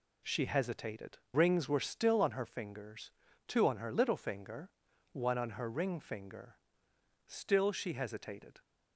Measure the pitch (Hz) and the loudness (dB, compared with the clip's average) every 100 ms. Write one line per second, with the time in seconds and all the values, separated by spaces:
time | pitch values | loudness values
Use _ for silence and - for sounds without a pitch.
0 | _ _ - - 117 143 120 113 113 107 | _ _ -6 -2 2 2 0 -4 -6 -8
1 | - - _ 143 175 180 135 143 - - | -12 -14 _ 4 6 4 2 0 0 2
2 | 226 226 156 110 117 - 104 104 104 107 | 4 4 2 0 -6 -6 -8 -10 -12 -14
3 | - _ _ _ - 240 175 110 113 131 | -18 _ _ _ -2 4 4 4 -2 0
4 | 247 202 - 98 98 117 185 _ _ _ | 2 0 -4 -6 -8 -12 -12 _ _ _
5 | _ 139 123 123 120 104 117 120 190 170 | _ -2 0 0 -2 -4 -4 -2 -2 -4
6 | - 104 98 101 110 - _ _ _ _ | -6 -10 -8 -14 -16 -20 _ _ _ _
7 | _ _ _ - - 196 202 202 180 127 | _ _ _ -16 2 4 4 0 -4 -4
8 | 120 110 - 101 - - _ _ _ | -4 -4 -8 -10 -14 -20 _ _ _